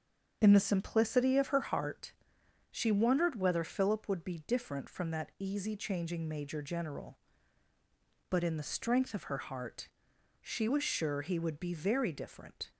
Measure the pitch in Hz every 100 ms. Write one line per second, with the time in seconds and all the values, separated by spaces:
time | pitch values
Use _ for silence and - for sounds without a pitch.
0 | _ _ _ _ 208 202 - 190 - 220
1 | 220 254 254 269 269 285 - 156 147 -
2 | - _ _ _ _ _ _ - 226 202
3 | 233 269 349 247 185 170 160 - 196 214
4 | - 185 180 170 - 247 - 139 - -
5 | 165 160 156 _ 190 202 190 208 - 180
6 | 170 165 160 151 143 151 147 170 160 139
7 | 117 - _ _ _ _ _ _ _ _
8 | _ _ _ 175 170 160 143 - - 254
9 | 254 196 - 135 - 131 123 - - _
10 | _ _ _ _ - - 220 285 - -
11 | 156 143 143 170 165 147 175 165 170 262
12 | 226 143 123 - - _ -